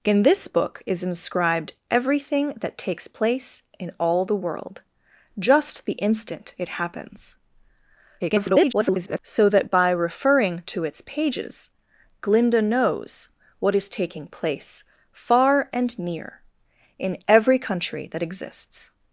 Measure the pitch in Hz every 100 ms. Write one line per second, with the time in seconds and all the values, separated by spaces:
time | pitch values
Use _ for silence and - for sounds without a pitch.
0 | 208 208 214 403 - 170 165 - - 175
1 | 180 175 - 180 170 165 156 _ _ 247
2 | 247 285 - 285 285 220 - - - 170
3 | - - 220 254 - - _ _ 175 -
4 | 165 175 190 208 175 - - 196 _ _
5 | _ _ _ - 180 294 - - - -
6 | 208 220 - 160 - - 175 - 175 -
7 | - - - - _ _ _ _ _ _
8 | _ _ 175 208 196 196 285 208 220 190
9 | 175 - - - 208 196 - 185 180 180
10 | 170 - 269 277 196 175 - 180 160 -
11 | - - 311 247 78 - - _ _ _
12 | _ _ - 220 240 226 214 247 220 104
13 | - - - _ _ _ 196 196 190 -
14 | 170 156 143 - 165 139 - - - _
15 | _ - - 240 262 277 269 247 247 -
16 | 175 165 - - _ _ _ _ _ -
17 | 190 175 - 220 214 262 - 180 - 151
18 | - 165 165 185 - - - - - _
19 | _